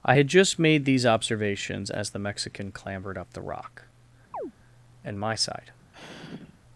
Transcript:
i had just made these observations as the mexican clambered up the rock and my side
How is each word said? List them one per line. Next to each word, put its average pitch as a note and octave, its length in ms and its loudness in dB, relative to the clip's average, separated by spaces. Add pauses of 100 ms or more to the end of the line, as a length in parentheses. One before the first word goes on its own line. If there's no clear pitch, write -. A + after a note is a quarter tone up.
i B2 120 6
had C#3 160 6
just F3+ 320 6
made D#3 240 4
these C3 200 4
observations G#2 840 0
as G#2 200 -4
the G2+ 80 -10
mexican G2+ 520 -8
clambered F#2+ 460 -10
up F2+ 160 -12
the F#2 80 -10
rock - 420 -12 (1200)
and G2+ 160 -8
my A2 140 -2
side - 380 -6 (1040)